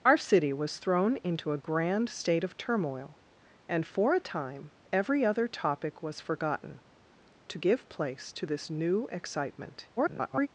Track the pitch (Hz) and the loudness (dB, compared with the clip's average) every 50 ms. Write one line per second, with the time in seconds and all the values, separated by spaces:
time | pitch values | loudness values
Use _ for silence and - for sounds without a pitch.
0 | _ 254 294 311 - - 220 180 151 143 139 139 151 151 - - - 190 180 180 | _ 8 6 6 6 6 6 6 6 4 0 0 -2 -4 -4 -4 0 2 4 4
1 | 190 220 269 - - 180 170 156 - 156 147 143 - - 156 160 160 175 190 214 | 4 4 2 0 0 -2 -2 -2 -2 -2 -4 -4 -2 -2 0 0 2 2 2 0
2 | 240 233 - - - 180 170 165 180 180 - - - - 233 214 175 143 131 131 | 0 -2 -4 -4 0 2 2 2 0 -2 -6 -8 -4 -2 0 0 0 -2 -4 -6
3 | 135 147 147 - _ - _ - - - - _ _ - 170 165 165 - - 202 | -10 -14 -18 -20 _ -20 _ -20 -20 -20 -20 _ _ -2 -2 -2 -2 -2 0 2
4 | 202 262 339 370 - - - 170 139 127 139 139 151 151 _ _ _ - - 190 | 4 4 4 2 0 -2 -6 -4 -4 -4 -8 -12 -14 -16 _ _ _ -2 0 0
5 | 202 - 277 285 254 208 214 233 233 240 - - - 156 143 - - 156 - - | 2 2 2 4 4 2 2 2 -2 -2 -4 -2 0 0 0 0 -2 -6 -6 -6
6 | - 156 156 - - - 160 156 160 151 143 - - 147 143 - _ - _ _ | -8 -8 -8 -8 -4 -4 -4 -2 0 -2 -2 -2 -6 -12 -14 -16 _ -20 _ _
7 | _ _ _ _ _ - _ _ _ - - 160 - 175 226 262 - _ - - | _ _ _ _ _ -20 _ _ _ -14 -12 0 2 2 2 2 0 _ -6 -4
8 | 156 135 131 - - - - - - 147 151 147 - - 160 151 160 170 185 214 | -4 -4 -4 -8 -14 -14 -8 -8 -4 -4 -4 -6 -4 -6 -4 -2 0 2 0 0
9 | 247 - - 175 - - - 151 143 131 - - - - 139 - - - _ 226 | 0 -4 -8 -10 -10 -6 -4 -4 -4 -4 -6 -10 -14 -12 -14 -18 -20 -8 _ -2
10 | 285 349 - - - - - 269 285 - | -2 -2 0 -4 -6 -2 0 -2 0 0